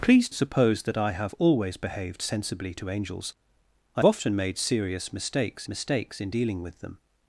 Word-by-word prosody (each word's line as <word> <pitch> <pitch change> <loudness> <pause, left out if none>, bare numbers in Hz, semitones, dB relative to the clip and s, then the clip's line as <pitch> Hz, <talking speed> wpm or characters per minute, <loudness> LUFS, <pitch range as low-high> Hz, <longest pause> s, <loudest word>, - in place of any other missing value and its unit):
Please 245 -1 +8
suppose 110 -5 +3
that 115 -1 -3
I 105 -1 +2
have 105 -2 -5
always 125 - +4
behaved 95 -4 -7
sensibly 95 -4 -3
to 95 - -9
angels. 95 -1 -5 0.6
I - - +3
often 190 - +5
made 95 -1 -1
serious 95 -7 -1
mistakes - - -3
mistakes - - -3
in 100 -2 -5
dealing 110 -4 -1
with 85 0 -12
them. - - -13
105 Hz, 165 wpm, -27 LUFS, 95-115 Hz, 0.6 s, Please